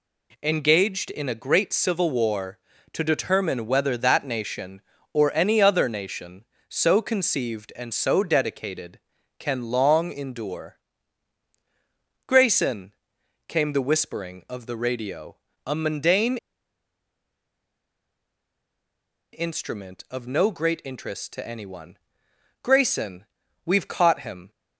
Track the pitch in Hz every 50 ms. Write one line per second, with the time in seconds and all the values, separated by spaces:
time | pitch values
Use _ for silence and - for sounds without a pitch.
0 | _ _ _ _ _ _ - _ - 151 160 156 139 151 156 170 196 214 190 196
1 | - - - 147 143 135 117 113 - 127 156 190 214 - - - - 185 175 156
2 | 180 160 135 120 113 110 104 98 95 95 98 _ _ _ _ _ _ _ - -
3 | 156 151 156 156 - - 185 196 196 170 135 123 110 107 123 135 139 139 123 120
4 | 120 127 143 156 - 135 120 113 104 - - - 95 92 95 95 _ _ _ _
5 | _ _ _ 147 147 147 - 151 180 202 220 220 202 196 185 175 143 120 110 104
6 | 98 95 - - 90 87 90 98 _ _ _ _ _ _ - - - 165 180 220
7 | - - 226 202 175 - - 147 123 120 113 107 - - - - 123 120 113 -
8 | - 139 143 185 208 160 156 139 120 113 - - - 104 92 90 87 87 90 _
9 | _ _ _ _ _ _ _ _ - 147 135 127 120 113 120 127 131 143 156 160
10 | 170 175 151 139 139 135 123 117 110 98 90 82 80 87 _ _ _ _ _ _
11 | _ _ _ _ _ _ _ _ _ _ _ _ _ _ _ _ _ _ _ _
12 | _ _ _ _ _ - 262 262 262 240 - - 175 139 117 101 92 104 _ _
13 | _ _ _ _ _ _ _ _ _ - - 165 151 151 143 143 127 131 156 147
14 | - _ 127 107 95 90 92 92 - - 127 127 117 113 120 113 117 123 123 113
15 | 110 101 87 80 78 85 - _ _ _ _ _ _ - 151 160 160 156 156 147
16 | 131 165 185 202 220 247 254 240 _ _ _ _ _ _ _ _ _ _ _ _
17 | _ _ _ _ _ _ _ _ _ _ _ _ _ _ _ _ _ _ _ _
18 | _ _ _ _ _ _ _ _ _ _ _ _ _ _ _ _ _ _ _ _
19 | _ _ _ _ _ _ - 156 170 170 156 - - - 117 104 98 92 92 -
20 | - _ - 131 120 120 131 151 185 220 175 143 160 165 165 160 - 139 131 120
21 | - 110 101 - - - - - 98 110 117 113 104 95 92 87 80 85 98 _
22 | _ _ _ _ _ _ _ _ _ _ _ _ - 240 262 277 262 - - 135
23 | 113 101 92 90 - _ _ _ _ _ _ _ _ 165 190 196 - - - -
24 | 180 170 160 139 - 120 95 92 87 101 _ _ _ _ _